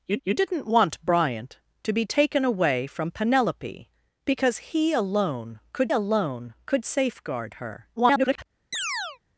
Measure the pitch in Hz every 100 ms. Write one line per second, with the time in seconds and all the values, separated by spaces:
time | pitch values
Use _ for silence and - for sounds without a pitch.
0 | - 208 - 208 381 339 220 226 185 -
1 | - 175 151 117 120 - _ _ - 214
2 | 226 - 294 285 262 190 165 127 135 -
3 | 160 - 220 262 214 - 117 - - _
4 | _ _ - 269 254 - - 320 320 294
5 | 196 202 185 127 113 113 _ - 247 220
6 | 202 220 165 123 120 - - 277 - -
7 | 262 - - 127 113 - 117 110 _ -
8 | 240 233 262 - - _ _ - 1077 988
9 | 719 - _